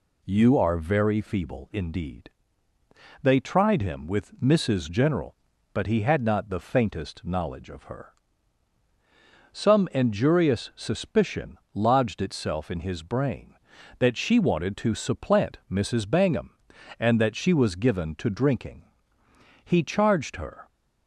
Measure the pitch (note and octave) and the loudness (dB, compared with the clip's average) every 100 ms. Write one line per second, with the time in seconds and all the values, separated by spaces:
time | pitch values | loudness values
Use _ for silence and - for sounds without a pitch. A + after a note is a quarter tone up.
0 | _ _ - G2 A#2+ C3+ F2 E2+ D#2+ G#2 | _ _ -2 4 6 6 2 0 0 2
1 | G#2+ G#2 - G2+ D2 C2+ C2 G#2+ F2 F2 | 2 0 -2 -6 -4 -10 -10 -6 -4 -6
2 | D2 A#1+ - _ _ _ _ _ _ _ | -8 -12 -20 _ _ _ _ _ _ _
3 | - - C3 C3 - F3+ G#3+ F#3+ G2 C#2 | -20 -2 2 2 2 2 4 2 0 -6
4 | D2+ G2+ - - B2 B2+ - G2 D#2 F2+ | -4 -4 -4 -2 2 2 2 -2 0 0
5 | D3 A#2 A#1+ _ _ _ _ G#2+ G2 A2+ | 0 0 -8 _ _ _ _ -6 -2 0
6 | G#2 D#3 A2 G#2 G#2 F#2 - C3+ G#2+ E2+ | 2 0 2 -2 -2 -10 -2 0 0 -4
7 | C#2+ - E2 F2+ D#2+ C2 B1+ C#2 - - | -12 -12 -6 -4 -4 -10 -16 -18 -16 -16
8 | - _ _ _ _ _ _ _ _ _ | -16 _ _ _ _ _ _ _ _ _
9 | _ _ _ _ _ - G3 G#3+ F#3 C3+ | _ _ _ _ _ -2 4 4 4 0
10 | B2 G2+ C#3 F3 D#3+ A2+ - - - - | 0 2 2 4 2 0 -4 -14 -8 -8
11 | - A3 F#3+ - A1+ - _ G2 A2 C3 | 0 0 0 -4 -10 -16 _ -2 2 4
12 | A#2 - F#2+ - G2+ D#2 - F2 F#2 F2 | 2 -4 -8 -6 -6 -6 -6 -8 -6 -8
13 | D#2+ A#2+ C#3 D2 - _ _ - - - | -6 -4 -4 -6 -14 _ _ -20 -20 0
14 | B2 A#2+ - A#3+ D3 D#2+ F2+ G#2 A#2 G#2 | 0 0 2 2 4 0 -2 -2 -2 -2
15 | - A2+ - G3+ A#2 - _ F#2 G2 A#2 | -4 -6 0 0 0 -8 _ -4 -2 -4
16 | G2+ E3+ F#3+ A2 - _ _ - - - | 0 0 0 -2 -6 _ _ -20 -20 -2
17 | A2+ A#2 A2 - - E3+ A2+ F2 B2 F#2 | 2 2 2 0 0 2 2 2 -2 0
18 | D#2+ D#2+ A#2+ G2 C#3 A#2+ - E2 _ _ | -4 -4 -6 0 0 0 -6 -18 _ _
19 | _ _ _ _ _ _ - F3 D3+ - | _ _ _ _ _ _ 0 0 0 0
20 | G#3+ F#3+ A#2+ - D2 - - _ _ _ | 2 2 -2 -10 -12 -12 -20 _ _ _